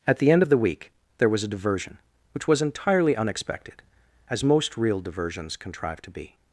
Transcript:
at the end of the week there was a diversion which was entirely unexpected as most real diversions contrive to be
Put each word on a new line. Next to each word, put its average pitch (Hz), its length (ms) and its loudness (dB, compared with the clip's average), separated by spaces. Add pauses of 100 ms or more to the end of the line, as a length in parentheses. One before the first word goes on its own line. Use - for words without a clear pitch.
at 135 100 2
the 143 140 6
end 170 100 6
of 180 100 4
the 139 80 6
week 104 360 -2 (240)
there 117 120 4
was 107 140 0
a 107 40 -6
diversion 101 520 -4 (340)
which - 140 -6
was 147 140 2
entirely 156 560 0
unexpected - 640 -6 (480)
as 117 140 -4
most 147 340 2
real 110 240 0
diversions 85 560 -8
contrive 85 460 -10
to - 80 -18
be 76 260 -16 (160)